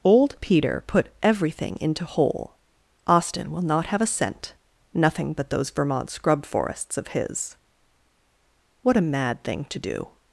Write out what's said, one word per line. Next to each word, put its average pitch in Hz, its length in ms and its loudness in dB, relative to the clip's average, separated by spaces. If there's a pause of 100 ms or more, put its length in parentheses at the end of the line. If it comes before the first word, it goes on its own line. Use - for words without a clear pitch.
Old 240 380 6
Peter 135 460 2
put - 220 2 (120)
everything 196 580 0
into 156 260 -2
hole. - 500 -2 (520)
Austin 170 440 2
will 165 120 -4
not 160 240 0
have - 140 -2
a 226 60 2
cent - 480 -4 (400)
nothing 156 380 2
but 143 180 -6
those 135 200 -2
Vermont 139 400 -2
scrub 151 340 0
forests - 540 -6
of - 100 -10
his. - 480 -6 (1300)
What 247 140 4
a 208 60 6
mad 135 420 -2
thing 113 220 -6
to - 120 -10
do! - 300 -6 (240)